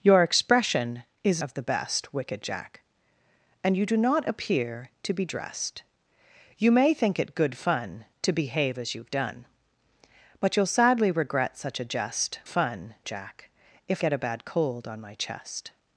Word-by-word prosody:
"Your 195 Hz, -3 st, +10 dB
expression 140 Hz, -, +3 dB, 0.2 s
is 180 Hz, -6 st, +2 dB
of 145 Hz, -4 st, -6 dB
the 140 Hz, -, -6 dB
best, -, -, -2 dB
wicked -, -, -5 dB
Jack, -, -, -7 dB, 0.8 s
And 190 Hz, 0 st, +3 dB
you 200 Hz, -, +2 dB
do 225 Hz, +2 st, +1 dB
not 270 Hz, +7 st, +3 dB
appear 125 Hz, -, -2 dB
to -, -, -1 dB
be 190 Hz, 0 st, -2 dB
dressed. -, -, -5 dB, 0.8 s
You 230 Hz, +2 st, +6 dB
may 270 Hz, +6 st, +7 dB
think 220 Hz, -, +1 dB
it -, -, -3 dB
good 150 Hz, -7 st, +1 dB
fun 120 Hz, -8 st, -2 dB, 0.2 s
To 185 Hz, -, +3 dB
behave 145 Hz, -5 st, 0 dB
as 120 Hz, -2 st, -4 dB
you've 115 Hz, +1 st, -13 dB
done; 130 Hz, -3 st, -3 dB, 0.9 s
But 195 Hz, +1 st, +2 dB
you'll 200 Hz, -1 st, +4 dB
sadly 235 Hz, -1 st, +5 dB
regret 140 Hz, -5 st, -1 dB
such 135 Hz, -3 st, -6 dB
a -, -, -3 dB
jest, 120 Hz, -, -2 dB
fun -, -, -2 dB
Jack, -, -, -10 dB, 0.4 s
If 190 Hz, 0 st, -2 dB
get 160 Hz, -4 st, +1 dB
a -, -, +1 dB
bad 115 Hz, -2 st, -5 dB
cold 130 Hz, -9 st, -2 dB
on 110 Hz, -1 st, -9 dB
my 105 Hz, -1 st, -14 dB
chest -, -, -7 dB
160 Hz, 165 wpm, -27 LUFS, 125-200 Hz, 0.9 s, Your